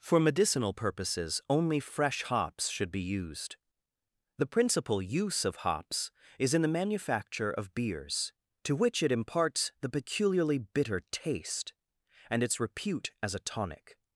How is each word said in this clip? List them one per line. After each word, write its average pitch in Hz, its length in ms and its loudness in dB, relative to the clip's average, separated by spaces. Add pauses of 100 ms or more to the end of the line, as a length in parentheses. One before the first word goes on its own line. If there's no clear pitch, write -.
For - 180 6
medicinal 151 540 4
purposes 90 720 -2
only 156 320 2
fresh - 440 -2
hops - 440 -2
should 92 240 -4
be 98 80 -4
used. 90 560 -4 (840)
The 147 100 2
principal 196 540 2
use 151 440 -2
of 95 120 0
hops - 540 -2 (280)
is 131 160 2
in 165 80 4
the 156 40 2
manufacture 160 840 -2
of 104 240 -6
beers, 87 580 -4 (300)
to 143 120 0
which 233 280 2
it 143 80 4
imparts 156 600 0 (100)
the 131 80 -4
peculiarly 160 680 2
bitter 113 440 0 (100)
taste, - 640 -6 (580)
and 117 100 2
its 120 180 0
repute 127 520 -2 (100)
as 98 140 -2
a - 40 -4
tonic. - 580 -6 (180)